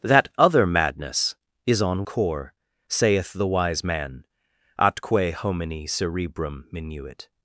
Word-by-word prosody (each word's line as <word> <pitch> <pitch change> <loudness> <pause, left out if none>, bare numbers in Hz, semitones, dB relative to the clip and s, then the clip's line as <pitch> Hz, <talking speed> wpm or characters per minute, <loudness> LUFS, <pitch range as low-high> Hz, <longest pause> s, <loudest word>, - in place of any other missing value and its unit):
That - - +6
other - - +6
madness 85 -2 0 0.3
is 120 -3 +4
on 95 -1 -1
cor, - - -4 0.4
saith 100 -5 +3
the 100 - -2
wise 90 -2 -1
man, 70 -7 -5 0.5
Atque 90 -3 +1
homini 80 -4 -6
cerebrum 80 -5 -4
minuit. 80 -4 -12
85 Hz, 115 wpm, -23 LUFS, 80-95 Hz, 0.5 s, That